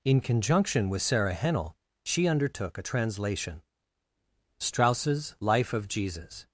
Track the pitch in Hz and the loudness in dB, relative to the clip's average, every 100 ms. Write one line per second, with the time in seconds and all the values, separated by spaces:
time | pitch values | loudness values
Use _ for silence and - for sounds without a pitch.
0 | 135 135 - 117 110 175 196 131 98 95 | 4 2 4 0 4 2 2 0 0 -2
1 | - 120 98 87 151 143 80 - _ _ | 0 2 0 0 -2 -2 -4 -12 _ _
2 | - - 175 151 143 - - - - 127 | -4 0 2 2 0 -2 -6 -6 -4 -2
3 | 113 101 104 98 - 80 _ _ _ _ | -2 -2 -2 -2 -6 -10 _ _ _ _
4 | _ _ _ _ _ _ - - 120 123 | _ _ _ _ _ _ -6 2 2 2
5 | 147 143 151 - 104 117 123 113 101 107 | -2 -2 -6 -4 2 2 2 -4 -4 -4
6 | 98 82 76 - - | -4 -6 -14 -18 -18